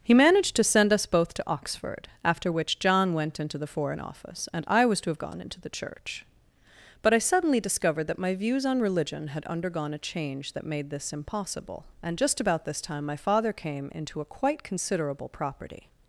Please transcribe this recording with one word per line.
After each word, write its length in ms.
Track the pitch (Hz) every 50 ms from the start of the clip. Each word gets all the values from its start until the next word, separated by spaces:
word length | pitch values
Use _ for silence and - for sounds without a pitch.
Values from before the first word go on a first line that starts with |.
| _
He 100 | - 233
managed 420 | 247 277 330 370 403 359 - -
to 80 | - 214
send 280 | - - 220 208 208
us 140 | 214 202 -
both 280 | - - 170 170 - -
to 80 | - -
Oxford, 640 | - 165 - - - - - - - - - - - - _ -
after 280 | 170 165 - - 185
which 280 | 165 165 156 - - _
John 340 | - 190 185 190 190 185 170
went 260 | 160 151 156 151 -
into 180 | 151 151 -
the 100 | 143 147
Foreign 320 | 147 - 160 147 139 147 147
Office 500 | - - - - - - 175 - - -
and 140 | - 170 -
I 180 | - 196 226 247
was 140 | 240 202 -
to 100 | - 170
have 80 | 156 -
gone 240 | - - 170 175
into 180 | - - - 180
the 100 | - -
Church. 560 | - - - - - - _ - - - - _ _ _ _ _ _ _ _ _ - - - - - _
But 120 | - 220 220
I 40 | 226
suddenly 420 | - - 359 370 349 320 269 233
discovered 480 | - 196 - - - 170 151 156 156 165
that 100 | 170 -
my 160 | 185 185 190
views 320 | 185 202 226 254 269 262
on 140 | 269 262 254
religion 480 | 226 202 185 175 151 - - 147 151 147
had 180 | 139 156 -
undergone 480 | - 165 170 170 185 170 165 151 147 151
a 40 | 151
change 560 | - - - 180 156 143 135 135 139 - -
that 120 | 156 -
made 240 | 156 151 147 143 143
this 240 | 151 143 - - 151
impossible, 720 | 147 147 - - 208 190 - - - - - 92 - - - - -
and 160 | - 170 170 -
just 220 | 262 285 - -
about 260 | 240 202 170 160 -
this 160 | - 151 -
time 240 | - - 156 147 147
my 100 | 147 147
father 360 | 143 - 202 202 220 226 220
came 380 | 202 - - 160 143 139 139 139 -
into 260 | 160 156 - - 156
a 60 | 147
quite 380 | _ - - - 277 302 285 -
considerable 640 | - 196 175 - - 202 165 156 143 139 - 131 131
property. 640 | - - 156 139 139 - - - - - _ _ _ _ _